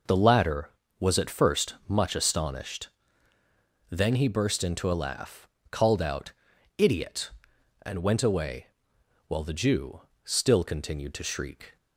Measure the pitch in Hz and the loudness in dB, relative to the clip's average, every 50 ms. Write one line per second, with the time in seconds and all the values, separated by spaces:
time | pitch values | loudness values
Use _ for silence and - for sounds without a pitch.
0 | _ - 95 92 101 113 120 117 87 82 73 71 - - _ _ _ _ _ _ | _ 2 2 6 6 6 6 6 4 2 -2 -4 -6 -10 _ _ _ _ _ _
1 | 95 95 87 - 85 - - - 147 101 - - - - - - _ - 98 104 | 0 2 2 2 -2 -2 0 2 2 2 4 0 -4 -6 -8 -16 _ -2 0 0
2 | 95 - - 78 - - - 92 78 73 67 65 - - - - - - _ _ | 0 0 -2 -2 -2 0 0 0 -2 -4 -6 -8 -10 -12 -12 -12 -14 -16 _ _
3 | _ _ _ _ _ _ _ _ _ _ _ _ _ _ _ _ _ _ 92 85 | _ _ _ _ _ _ _ _ _ _ _ _ _ _ _ _ _ _ -2 0
4 | 98 113 127 123 139 127 98 110 104 104 - - - 87 85 - - 92 90 85 | 2 2 2 2 0 0 2 0 0 0 0 -2 -2 -2 -2 -2 -2 -2 0 0
5 | 73 69 65 - - - - - - _ _ _ _ _ - - 113 113 110 90 | -2 -6 -6 -8 -12 -16 -16 -20 -20 _ _ _ _ _ 0 2 4 4 4 2
6 | 82 76 69 69 - - _ _ _ _ _ _ _ _ _ - 202 190 110 80 | 0 -4 -4 -6 -8 -12 _ _ _ _ _ _ _ _ _ 2 2 2 2 0
7 | - - _ - - - - - _ _ _ _ _ _ _ _ - - - 90 | -4 -8 _ -10 -10 -10 -12 -20 _ _ _ _ _ _ _ _ -12 -8 -8 -2
8 | 85 98 110 107 - 113 98 87 76 69 64 64 - _ _ _ _ _ _ _ | 0 2 2 2 2 2 2 0 -2 -4 -6 -10 -14 _ _ _ _ _ _ _
9 | _ _ _ _ _ _ - 78 76 80 80 82 98 139 131 80 69 65 - 98 | _ _ _ _ _ _ -6 -4 -4 -4 -6 0 2 2 2 2 -2 -8 -14 -16
10 | _ _ _ _ _ - - - - - 120 92 82 - 85 76 - - 80 73 | _ _ _ _ _ -4 -4 0 4 6 4 4 4 0 -4 -6 -4 -6 -8 -6
11 | 71 71 - - 85 - - - 71 69 - _ - - _ _ _ _ _ | -8 -10 -10 -8 -8 -6 -6 -6 -8 -8 -10 _ -20 -20 _ _ _ _ _